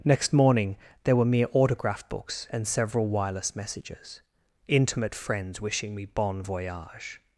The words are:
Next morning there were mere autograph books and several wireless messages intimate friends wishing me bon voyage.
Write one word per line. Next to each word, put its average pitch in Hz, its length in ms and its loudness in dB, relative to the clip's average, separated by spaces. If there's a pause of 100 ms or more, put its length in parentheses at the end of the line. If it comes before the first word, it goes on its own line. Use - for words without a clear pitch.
Next 143 300 4
morning 123 440 4 (260)
there 131 120 4
were 120 100 4
mere 120 280 4
autograph 123 560 2
books - 400 -8
and 113 180 -4
several 110 400 0
wireless 98 480 -2
messages - 680 -12 (480)
intimate 127 460 2
friends 95 460 -6
wishing 104 340 -6
me 101 100 -8
bon 98 380 -2
voyage. 90 800 -8 (160)